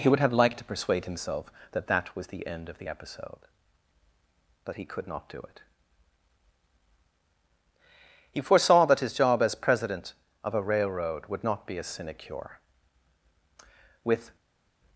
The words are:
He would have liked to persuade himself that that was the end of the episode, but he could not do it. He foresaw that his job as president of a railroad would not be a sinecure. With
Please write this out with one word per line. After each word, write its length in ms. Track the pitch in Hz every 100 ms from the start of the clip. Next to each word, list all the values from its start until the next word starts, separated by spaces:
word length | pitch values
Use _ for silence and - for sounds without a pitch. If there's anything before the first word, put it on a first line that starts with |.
He 80 | 135
would 100 | 135
have 140 | 139
liked 240 | 120 120 -
to 140 | -
persuade 340 | 101 - 92
himself 460 | 90 85 - 78 - - -
that 120 | -
that 300 | - 92 -
was 120 | - 90
the 200 | 92 -
end 220 | 82 82
of 100 | 82
the 100 | 92
episode, 540 | 80 - - - - _ _ _ _ _ _ _ _ _ _ _ _
but 120 | - 95
he 80 |
could 240 | 95 - 95
not 200 | 76 -
do 100 | 67
it. 240 | - - _ _ _ _ _ _ _ _ _ _ _ _ _ _ _ _ _ _ _ _ _ _ _ - - - _
He 100 | 143
foresaw 440 | - 185 - 175
that 160 | 156 139
his 120 | 120
job 300 | - 131 120
as 140 | 113 -
president 560 | - 120 107 92 - _ _ _
of 100 | 101
a 80 | 107
railroad 600 | 98 107 101 92 82 78 -
would 160 | 98
not 240 | 117 101 -
be 120 | 90
a 40 |
sinecure. 800 | 82 - 80 78 - 69 - - _ _ _ _ _ _ _ _ _ - - - _ _
With 260 | 113 113 - _ _ _ _ _ _